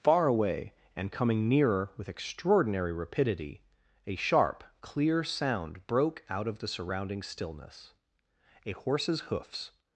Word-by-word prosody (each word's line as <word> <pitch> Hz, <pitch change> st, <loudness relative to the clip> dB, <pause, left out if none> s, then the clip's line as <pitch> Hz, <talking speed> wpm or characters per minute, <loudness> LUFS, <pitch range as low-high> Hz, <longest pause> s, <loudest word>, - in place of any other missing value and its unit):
Far 160 Hz, +1 st, +7 dB
away, 110 Hz, -5 st, +1 dB, 0.2 s
and 95 Hz, +2 st, -5 dB
coming 110 Hz, -3 st, +2 dB
nearer 110 Hz, -8 st, +4 dB
with -, -, -9 dB
extraordinary 105 Hz, -, +2 dB
rapidity, 85 Hz, -, -2 dB, 0.5 s
a -, -, -4 dB
sharp, -, -, +3 dB, 0.2 s
clear 160 Hz, +3 st, +1 dB
sound 120 Hz, -, -2 dB
broke 145 Hz, +7 st, +1 dB
out 95 Hz, +4 st, -3 dB
of 110 Hz, -1 st, -4 dB
the 110 Hz, -, -7 dB
surrounding 95 Hz, +1 st, -4 dB
stillness 80 Hz, -7 st, -10 dB, 0.7 s
a -, -, -4 dB
horse's 150 Hz, +4 st, 0 dB
hoofs. -, -, -6 dB
110 Hz, 125 wpm, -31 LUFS, 95-145 Hz, 0.7 s, Far